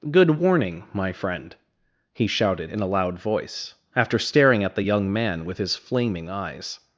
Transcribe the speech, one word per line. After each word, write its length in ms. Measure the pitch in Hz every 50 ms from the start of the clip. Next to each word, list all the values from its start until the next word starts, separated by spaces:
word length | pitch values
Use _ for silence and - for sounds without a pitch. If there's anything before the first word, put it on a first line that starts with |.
| - 147
"Good 300 | 147 185 185 160 151 151
warning, 460 | 170 185 185 165 110 90 85 82 - - -
my 180 | 101 95 95
friend," 440 | 92 - - 95 90 82 - - - _ _ _ _ _ _ _ _ _ _ _
he 140 | _ - 117
shouted 460 | 101 - - 117 98 92 80 82
in 140 | 78 - 107
a 60 | 101
loud 320 | 92 98 95 92 90 90 85
voice, 560 | - 107 110 95 - - - - - - - _ _ _ _
after 240 | 127 117 - - 107
staring 440 | - - - 151 139 135 123 104
at 120 | 101 95 -
the 80 | -
young 320 | 101 101 104 104 98 95
man 340 | 101 110 117 107 87 82 82
with 120 | 87 90
his 180 | - 101 87 -
flaming 520 | - _ - 131 127 120 117 95 85 82
eyes. 520 | 85 95 101 95 80 67 76 90 - - - _ _ _